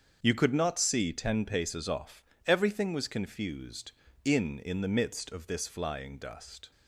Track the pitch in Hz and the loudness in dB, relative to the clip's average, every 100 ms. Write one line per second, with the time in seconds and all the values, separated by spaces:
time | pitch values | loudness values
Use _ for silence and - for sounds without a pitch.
0 | _ _ 117 117 143 143 170 170 - 131 | _ _ 4 6 4 6 2 2 0 2
1 | 90 - 117 110 101 90 82 85 78 80 | 0 0 0 0 0 -2 -2 -4 -2 -2
2 | - - _ _ - 180 208 208 196 156 | -4 -20 _ _ 4 4 4 2 -2 -2
3 | - 113 95 - 98 69 64 - - _ | -2 -4 -4 -4 -4 -4 -10 -12 -14 _
4 | - - - 143 82 69 - 92 98 107 | -20 -6 2 2 2 -4 -4 -2 2 2
5 | 113 - - 92 80 85 - - 82 71 | 0 -4 -10 -12 -6 -6 -6 -4 -4 -4
6 | 67 69 65 55 - - - _ | -10 -12 -12 -12 -16 -18 -20 _